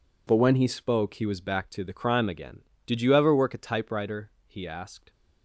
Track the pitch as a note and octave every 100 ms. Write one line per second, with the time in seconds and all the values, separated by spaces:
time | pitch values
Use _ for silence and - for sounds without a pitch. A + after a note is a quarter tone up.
0 | _ _ - A2+ B2+ C3 B2+ - - A#2
1 | G#2 - G#2+ F#2+ F#2+ F#2+ - - F#2 -
2 | A#2+ A#2+ G#2+ E2+ C#2 - _ _ - A#2
3 | B2 C#3+ D3+ C#3+ C3 A#2 - A2+ A2 G#2+
4 | G2+ G#2 G#2 _ _ G2+ E2+ E2 F#2 -
5 | _ _ _ _